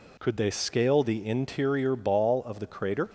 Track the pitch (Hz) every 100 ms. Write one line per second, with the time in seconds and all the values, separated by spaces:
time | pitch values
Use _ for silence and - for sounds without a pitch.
0 | - - - 113 104 - - 123 123 147
1 | 117 110 104 120 135 - 139 139 131 127
2 | 101 101 110 127 120 101 101 - 98 101
3 | 180